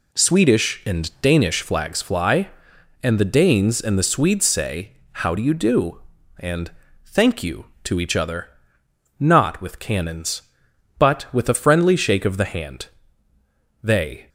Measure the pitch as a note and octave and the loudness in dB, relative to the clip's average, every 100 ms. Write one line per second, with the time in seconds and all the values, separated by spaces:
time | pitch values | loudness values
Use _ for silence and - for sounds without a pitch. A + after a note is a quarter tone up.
0 | _ - - F#3 D#3+ A2 - - A2 E2+ | _ -2 2 4 6 4 0 -6 -4 -4
1 | D#2+ _ C3+ D#3 F2+ - - D#2+ D2+ - | -6 _ 2 4 2 -2 -4 -4 -4 -8
2 | - F#2 F2+ C#3+ G3 - _ - _ _ | -4 -2 2 0 -2 -14 _ -20 _ _
3 | B2+ A2 G2 C3+ F#3 A2 G2+ A#2+ A2 G2 | -2 0 2 2 4 4 2 -2 -2 -2
4 | F2+ - D#3+ G3+ - - C2+ D2+ G#2 _ | -2 0 0 0 -2 -2 -6 -8 -12 _
5 | _ - F#2 F2+ B2+ D#3+ G3+ A#3 F2 - | _ -6 -2 0 -2 0 0 0 -2 -10
6 | - - _ - F2+ F2 E2+ - - - | -20 -20 _ -12 -8 -6 -8 -12 -20 -20
7 | - - A#3+ A#3+ F2 - - _ - F2+ | -4 2 2 0 -6 -8 -14 _ -6 -4
8 | E2+ G2 D#2+ E2+ - _ _ _ _ _ | -2 -2 -2 -6 -12 _ _ _ _ _
9 | _ _ D3 E3 F2+ - F2+ - - G#2 | _ _ 4 4 4 -6 -12 -12 -4 -2
10 | E2 E2 D#2+ - _ _ _ _ _ - | -2 -6 -8 -8 _ _ _ _ _ 0
11 | C#3 D3 - B2 A2+ A#2+ D3 D#3+ F3 F#3 | 2 2 -4 -2 -2 0 4 4 4 2
12 | - G2 G2+ F#2+ G2 F2 D2 B1+ - _ | 0 0 0 -2 -4 -4 -10 -14 -18 _
13 | _ _ _ _ _ _ _ _ G#2+ G#2 | _ _ _ _ _ _ _ _ 0 0
14 | D2+ - - | 0 -10 -18